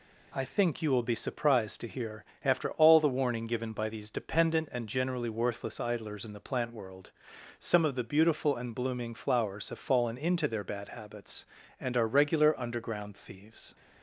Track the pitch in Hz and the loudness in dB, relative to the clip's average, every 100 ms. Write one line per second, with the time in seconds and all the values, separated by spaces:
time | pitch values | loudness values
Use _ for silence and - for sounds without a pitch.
0 | _ - - 139 131 - 185 - 156 127 | _ -20 -8 -6 -2 2 2 2 2 2
1 | 117 113 - - 147 131 110 - 113 127 | 2 -2 -2 0 4 4 2 -6 -6 -6
2 | 113 107 - - 139 131 147 - 156 160 | -6 -8 -16 -4 0 0 -2 6 8 8
3 | 147 127 127 117 113 113 113 110 110 110 | 6 2 0 0 -2 -2 -2 -2 -4 -4
4 | 104 131 - 160 165 160 165 123 113 131 | -6 -6 -2 2 2 2 -2 -6 -4 -2
5 | 127 127 120 110 120 113 110 - 120 120 | -2 -2 -4 0 0 0 -6 -4 -2 -2
6 | 107 104 107 104 - 127 117 117 95 95 | -4 -6 -8 -10 -4 -2 -2 -6 -10 -12
7 | 92 _ - - - - - 175 160 127 | -16 _ -20 -20 -20 -4 2 4 4 -2
8 | 117 147 165 151 151 123 123 113 127 127 | 0 2 2 2 0 0 -4 -4 -4 -2
9 | 117 113 - 123 107 101 - 120 - 127 | -6 -6 0 2 0 -4 -8 -8 0 2
10 | 120 120 160 180 135 110 98 101 101 123 | 2 -2 0 0 0 -2 -4 -6 -8 -10
11 | 107 107 - - - - - _ 131 120 | -10 -12 -8 -8 -10 -20 -20 _ -2 0
12 | 113 135 147 156 151 151 120 120 117 107 | 4 4 4 4 4 4 -4 -4 -4 -6
13 | 104 98 - 95 104 - - - - - | -6 -12 -14 -14 -14 -12 -14 -14 -20 -20